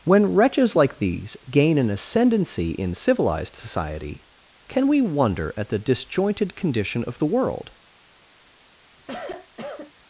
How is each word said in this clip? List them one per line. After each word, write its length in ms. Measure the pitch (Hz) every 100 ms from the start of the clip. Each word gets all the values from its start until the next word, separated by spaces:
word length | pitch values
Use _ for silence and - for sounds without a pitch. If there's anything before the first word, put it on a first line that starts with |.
When 300 | - 202 196
wretches 420 | 180 254 - 240
like 220 | 170 139 -
these 400 | 98 87 95 - -
gain 260 | 135 156 151
an 140 | 117
ascendancy 800 | 101 - 226 247 220 175 - 85
in 240 | - 92
civilized 600 | - - 254 117 78 76
society, 720 | - - 98 78 78 73 71 - - _ _ -
can 200 | 262 269
we 120 | 294
wonder 540 | 233 143 120 82 78
at 140 | - 104
the 80 | 107
disjointed 800 | 107 127 - - 202 202 185
condition 480 | - 175 117 101 120
of 160 | - -
the 80 | 151
world 440 | 233 208 64 - - _ _ _ _ _ _ _ _ _ _ _ _ - 247 554 - - - 571 - - _